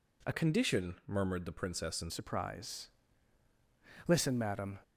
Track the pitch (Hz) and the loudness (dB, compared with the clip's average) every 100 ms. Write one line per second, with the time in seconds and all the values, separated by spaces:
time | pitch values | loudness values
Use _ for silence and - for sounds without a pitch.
0 | _ _ - - 165 175 254 110 90 85 | _ _ -4 2 4 4 4 2 0 -8
1 | - 101 95 92 87 - 95 85 82 - | -2 0 2 0 -4 -4 -4 -2 -4 -4
2 | 85 - - 98 98 101 - - - _ | -6 -8 -2 -2 -2 -6 -10 -10 -12 _
3 | _ _ _ _ _ _ _ _ - - | _ _ _ _ _ _ _ _ -20 -8
4 | - 170 143 123 107 101 98 98 - | 4 4 4 2 0 0 -4 -6 -12